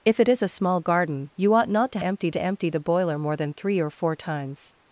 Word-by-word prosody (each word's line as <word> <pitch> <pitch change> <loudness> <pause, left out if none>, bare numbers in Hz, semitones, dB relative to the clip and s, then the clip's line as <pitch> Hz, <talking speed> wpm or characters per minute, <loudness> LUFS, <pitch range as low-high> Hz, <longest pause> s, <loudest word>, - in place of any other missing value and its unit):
If 220 +1 +3
it 235 - +6
is 250 -1 +4
a 200 - +2
small 180 0 0
garden, 165 -5 0
you 200 +3 +3
ought 225 -1 +5
not 220 +5 +1
to 210 - -4
empty 185 -1 -1
to - - -2
empty 185 -1 -1
the 160 -1 -2
boiler 170 0 +1
more 150 0 -2
than 150 -1 -4
three 195 0 -1
or 155 - -1
four 160 +2 -2
times. 145 -3 -8
180 Hz, 255 wpm, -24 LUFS, 155-200 Hz, -, it